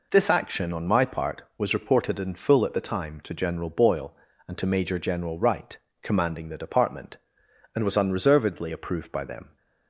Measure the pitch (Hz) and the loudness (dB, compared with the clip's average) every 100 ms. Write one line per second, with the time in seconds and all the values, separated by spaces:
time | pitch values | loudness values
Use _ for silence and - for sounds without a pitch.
0 | _ 196 - 180 - - 85 85 85 113 | _ 4 4 2 0 -4 -4 -4 2 2
1 | 131 - 69 - _ _ 101 107 - 127 | 2 -2 -4 -6 _ _ -2 -2 2 2
2 | - 95 95 87 - 135 101 117 - 104 | 2 -4 -4 -4 4 4 4 -2 -4 -6
3 | 80 76 - 82 90 85 85 - 117 82 | -6 -10 -12 -4 -4 -2 -4 4 4 4
4 | 69 _ _ _ - 87 95 95 90 90 | -4 _ _ _ -12 -4 0 0 0 -2
5 | 90 87 85 82 117 85 - - _ _ | -2 -4 -4 0 0 0 -8 -20 _ _
6 | - 101 85 80 80 78 80 127 117 69 | -2 0 0 -4 -10 -10 0 2 2 -2
7 | - - _ _ _ _ _ 113 104 104 | -14 -20 _ _ _ _ _ -2 2 2
8 | 98 92 139 143 110 85 82 80 - 85 | 2 2 4 4 2 -4 -8 -8 -4 -4
9 | - 71 67 58 - _ _ _ | -4 -8 -6 -12 -14 _ _ _